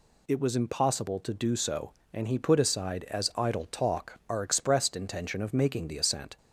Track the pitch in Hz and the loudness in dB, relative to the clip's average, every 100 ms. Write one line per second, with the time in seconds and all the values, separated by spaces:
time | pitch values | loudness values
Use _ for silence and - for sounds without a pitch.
0 | _ _ - 139 135 123 117 - 135 - | _ _ -2 0 2 2 0 2 2 2
1 | - 95 - 101 117 117 - 76 - _ | -4 -4 -4 0 0 0 -2 -4 -6 _
2 | _ 110 110 127 - 156 127 107 92 92 | _ -6 -2 0 4 4 4 0 -4 -6
3 | - 101 98 - 120 104 80 - 123 80 | -4 -2 -2 0 0 0 -6 -2 0 0
4 | - - - 113 98 - - 139 - 92 | -4 -20 -6 -4 0 0 4 4 2 -4
5 | 95 92 87 98 107 127 139 120 80 73 | -6 -6 -4 -4 0 2 2 0 -6 -2
6 | - 78 - - _ | -2 -2 -8 -16 _